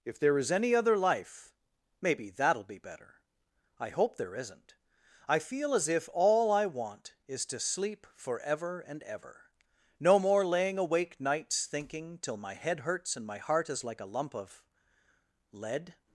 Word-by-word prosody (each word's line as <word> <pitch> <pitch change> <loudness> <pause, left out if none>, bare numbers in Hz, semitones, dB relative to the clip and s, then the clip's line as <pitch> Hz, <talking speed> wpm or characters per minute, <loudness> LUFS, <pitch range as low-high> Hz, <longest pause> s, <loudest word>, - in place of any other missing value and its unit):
If - - -9
there 145 -1 +5
is 140 +3 0
any 235 +7 +3
other 230 -2 +5
life 185 -2 -1 0.5
maybe 105 - 0
that'll 90 - +2
be - - -15
better. - - -17 0.6
I - - -5
hope - - +1
there - - -7
isn't. - - -11 0.5
I 155 +2 +4
feel 270 - -4
as 160 - +4
if 165 0 0
all 215 +5 +6
I 205 0 +4
want 115 - -8
is 130 -1 -3
to - - -6
sleep 205 +2 -2
forever 175 +4 -4
and 150 -1 -13
ever. - - -13 0.6
No 180 +7 +8
more 200 0 +4
laying 185 +2 +1
awake 170 -3 0
nights 140 +3 0
thinking 155 +3 -8
till 140 - -6
my 100 -1 -10
head 165 - -3
hurts 180 +1 -2
and 115 - -10
my 105 -1 -8
heart 155 +8 0
is 125 - -3
like 115 -2 -9
a - - -9
lump 140 +9 -5
of 100 0 -11 0.9
lead. 140 - -7
165 Hz, 170 wpm, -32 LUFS, 140-190 Hz, 0.9 s, No